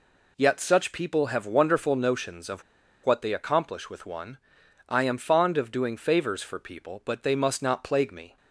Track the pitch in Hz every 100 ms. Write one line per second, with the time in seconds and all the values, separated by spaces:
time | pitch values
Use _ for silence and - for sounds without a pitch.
0 | _ _ _ - 135 - - 180 - -
1 | 170 156 139 120 104 117 156 165 151 135
2 | 123 123 - 87 85 98 _ _ _ _
3 | - 120 110 98 - 156 - 87 - 92
4 | 95 85 90 135 _ _ _ _ _ 123
5 | 131 123 - 160 180 156 117 123 123 113
6 | - 165 131 95 - 92 - 85 - 98
7 | - 113 139 139 135 - 131 127 - 139
8 | 127 87 85 _ _